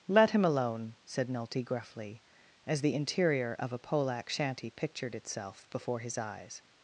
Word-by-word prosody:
"Let 220 +2 +9
him 215 -2 +6
alone!" 115 -8 +2
said 130 -2 -2
Nulty 125 +1 -3
gruffly, 115 -3 -7 0.4
as 155 0 +1
the 150 0 +3
interior 140 -4 +2
of 125 - -3
a - - -3
Polack 130 -3 -1
shanty 130 -6 -1
pictured 135 -1 -5
itself 110 - -8
before 120 -1 -3
his 120 +1 -5
eyes. 105 -4 -7
125 Hz, 160 wpm, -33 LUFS, 115-150 Hz, 0.4 s, Let